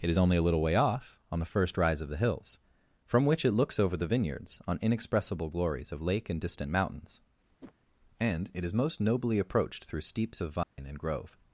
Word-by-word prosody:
It 85 - 0
is 85 - +4
only 90 -1 +6
a 85 - +4
little 85 -2 +3
way 80 +1 +2
off, - - +1
on 85 0 -2
the - - -2
first 90 0 0
rise 80 -4 +3
of 75 - -7
the 75 - -6
hills, - - -1 0.5
from 120 +3 +4
which 155 0 +3
it 130 - +6
looks 115 +1 +2
over 90 -3 +2
the 85 - -2
vineyards - - -1
on - - -1
inexpressible 110 -7 0
glories 85 -2 -2
of 75 - -7
lake 95 +7 -1
and 85 -2 -2
distant 75 -2 -1
mountains, 95 +2 -1 1.0
and 100 -5 -1
it 90 0 -5
is 85 - -3
most 135 +9 +1
nobly 115 +1 +2
approached 95 -1 0
through 80 - -6
steeps 110 +4 -1
of 85 -3 -3
vine 70 -1 -6
and 75 +1 -11
grove. 80 -1 -5
90 Hz, 215 wpm, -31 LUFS, 80-110 Hz, 1.0 s, only